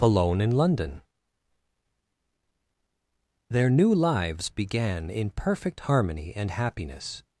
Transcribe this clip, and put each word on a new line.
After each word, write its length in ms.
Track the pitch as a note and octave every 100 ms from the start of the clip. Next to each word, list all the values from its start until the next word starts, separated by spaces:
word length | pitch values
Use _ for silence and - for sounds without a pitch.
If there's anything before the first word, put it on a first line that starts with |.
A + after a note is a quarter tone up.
ALONE 380 | A#2 G2+ F2 F#2
IN 80 | A2
LONDON. 540 | B2 F3 D#3 D#2 C#2 _ _ _ _ _ _ _ _ _ _ _ _ _ _ _ _ _ _ _ _ _ _ _ _ _
Their 180 | A#2+ B2+
new 240 | C3 G#3+
lives 560 | G3 E3 B2 E2+ E2 -
began 640 | - G2+ A#2 A2+ F2 E2
in 180 | A2 G#2
perfect 520 | - F#3+ G3+ F#3 -
harmony 520 | - C#3 F#2+ D#2 D#2+
and 140 | G2+ G2+
happiness. 720 | - A#2+ - D#2 C2+ - - _ _